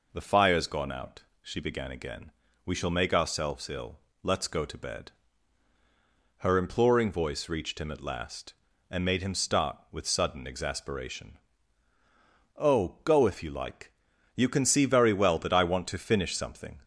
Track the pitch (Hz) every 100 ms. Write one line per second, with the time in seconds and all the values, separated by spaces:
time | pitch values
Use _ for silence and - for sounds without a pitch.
0 | _ 87 - 101 98 85 76 78 69 65
1 | 55 - _ _ - 90 76 71 67 65
2 | 65 57 - _ _ _ - 90 90 87
3 | 90 90 80 - 76 69 - 67 60 73
4 | _ _ 92 95 - 82 71 62 65 52
5 | - _ _ _ _ _ _ _ _ _
6 | _ _ _ _ 92 92 90 - 120 120
7 | 110 87 78 71 - 82 78 - 76 67
8 | 69 64 - - - _ _ _ _ 92
9 | 90 92 95 90 - 98 73 - _ 78
10 | - - 85 67 65 64 73 71 - 69
11 | 64 - - - _ _ _ _ _ _
12 | _ _ _ _ _ - 147 127 92 -
13 | - 156 110 - 78 69 64 - - _
14 | _ _ _ - 127 147 127 143 135 127
15 | 117 98 95 82 85 90 87 92 87 92
16 | - 107 82 - 58 - 73 71